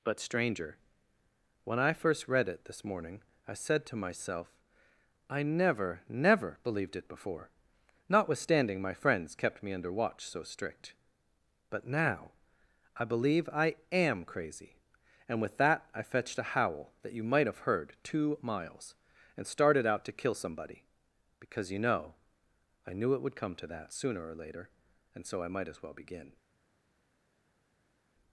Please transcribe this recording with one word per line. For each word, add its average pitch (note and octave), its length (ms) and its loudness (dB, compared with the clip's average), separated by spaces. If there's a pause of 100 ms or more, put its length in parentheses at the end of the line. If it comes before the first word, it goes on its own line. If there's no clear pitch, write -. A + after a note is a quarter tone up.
But, G#2+ 160 -2
stranger, G#2+ 600 -2 (840)
when A2+ 140 0
I C#3+ 160 4
first D#3+ 340 0
read B2+ 220 4
it E2+ 160 -8
this - 180 -12
morning, F#2 380 -6 (260)
I - 60 -6
said D3+ 320 0
to - 100 -10
myself, F2+ 600 -4 (760)
I C#3+ 140 0
never, D3 680 2
never C3 540 4
believed G2+ 320 -2
it F2 120 -8
before, F2 440 -8 (580)
notwithstanding D3 720 4
my F#2+ 140 -2
friends G2 400 2
kept - 260 0
me G2 120 -4
under F2+ 200 -4
watch G#2+ 320 -2
so - 160 -8
strict, - 540 -10 (760)
but - 160 -6
now A#2+ 460 -2 (680)
I A#2+ 80 0
believe C#3 440 2
I D#3 260 2 (160)
am C#3+ 340 2
crazy; - 520 -10 (520)
and A#2 100 0
with G#2+ 180 0
that D3 360 4
I A2 80 -6
fetched - 380 -2
a - 180 -2
howl E2+ 320 0 (140)
that - 100 -10
you A2+ 100 -4
might C3+ 220 4
have G#2 140 -2
heard F2+ 420 0
two D3+ 400 0
miles, G2 540 -6 (420)
and - 80 -8
started D3 400 4
out G#2+ 200 4
to - 60 -6
kill - 220 0
somebody D#2+ 520 -8 (540)
because, F#2+ 320 -6
you G2 60 -2
know, G2 380 2 (720)
I F#2 60 -6
knew A#2 200 0
it B2+ 80 0
would C3+ 140 -4
come G2 200 -6
to E2+ 120 -10
that D#2+ 260 -10
sooner G2 340 -4
or D#2+ 80 -10
later, D#2+ 360 -12 (420)
and F#2 140 -14
so F#2 160 -4
I E2+ 40 -4
might F#2 220 -4
as - 140 -14
well D2 100 -12
begin. D#2 380 -14 (2000)